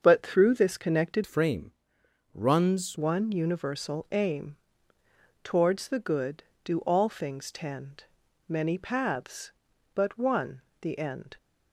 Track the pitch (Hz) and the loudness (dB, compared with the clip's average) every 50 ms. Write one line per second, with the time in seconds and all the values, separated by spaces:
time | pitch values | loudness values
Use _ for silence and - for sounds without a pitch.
0 | - 175 175 175 - - - 190 190 226 254 - 208 180 - - - 175 160 160 | 10 8 8 8 4 0 4 6 6 6 6 4 2 0 0 -4 -2 0 2 2
1 | 165 - - 214 202 - - 151 160 160 120 82 - - _ _ _ _ _ _ | 0 0 -2 -4 -4 -2 0 0 2 2 0 -4 -6 -12 _ _ _ _ _ _
2 | _ _ _ _ _ _ _ - 104 127 147 165 180 185 190 185 180 - - 160 | _ _ _ _ _ _ _ -2 2 4 4 4 4 2 2 0 -4 -8 -6 -2
3 | 151 156 170 185 220 220 208 175 160 170 175 165 - 139 143 - - - 147 156 | -2 0 0 0 -2 -2 -2 -2 0 -2 -2 -2 -4 -6 -6 -6 -8 -6 -8 -8
4 | - _ - 202 208 190 151 143 151 147 147 _ _ _ _ _ _ _ _ _ | -6 _ -2 -2 -2 -2 -4 -6 -8 -12 -16 _ _ _ _ _ _ _ _ _
5 | _ _ _ _ _ _ _ _ _ - - 175 170 175 190 190 - - 269 254 | _ _ _ _ _ _ _ _ _ 0 2 4 4 4 2 0 -4 -4 -4 -4
6 | - - 160 143 127 135 156 - _ _ _ _ _ - 170 160 - 180 175 185 | -2 -2 -2 -2 -2 -4 -6 -10 _ _ _ _ _ -4 -4 -2 0 2 4 4
7 | 208 220 - - 170 143 135 135 - - - - 165 147 139 131 139 139 139 - | 2 2 -2 -6 -8 -6 -6 -10 -12 -14 -12 -10 -8 -8 -8 -8 -12 -14 -18 -20
8 | - _ _ _ _ _ _ _ _ - 165 156 156 160 170 185 - - 247 262 | -20 _ _ _ _ _ _ _ _ -4 -2 0 0 0 -2 -2 -4 -4 -2 -2
9 | 269 214 147 127 - - - - - - _ _ _ _ _ _ _ _ _ - | 0 -2 -2 -4 -6 -12 -16 -16 -16 -16 _ _ _ _ _ _ _ _ _ 0
10 | 196 202 - - 240 262 262 190 131 - 131 131 _ _ _ _ - 165 - - | 0 0 -2 -2 0 0 0 0 -2 -4 -10 -16 _ _ _ _ -6 -6 -4 -4
11 | 156 143 131 123 - - - _ _ _ _ _ _ _ | -4 -6 -6 -8 -12 -16 -20 _ _ _ _ _ _ _